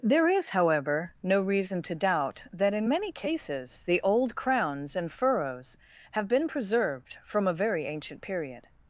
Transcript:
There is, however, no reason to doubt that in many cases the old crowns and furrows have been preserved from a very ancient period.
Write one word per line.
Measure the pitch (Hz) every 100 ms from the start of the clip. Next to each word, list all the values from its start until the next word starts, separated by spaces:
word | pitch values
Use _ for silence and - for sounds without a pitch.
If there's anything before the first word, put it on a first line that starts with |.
There | 220 302 330
is, | 392 349
however, | 190 170 151 139 147 175 -
no | 180 196
reason | 190 196 190 185
to | -
doubt | 160 190 170 135 - -
that | 170 202
in | 208 220
many | 320 415
cases | - - 330 - 139 127 -
the | - 175
old | 196 220 254
crowns | - 262 262 165 139 143
and | 185 170
furrows | - 254 240 139 127 127 - _ - -
have | 214 208
been | 247 320
preserved | 294 196 233 185 131 - -
from | - 208 190
a |
very | 165 220 180 143
ancient | 151 - 143
period. | - 185 143 120 _ _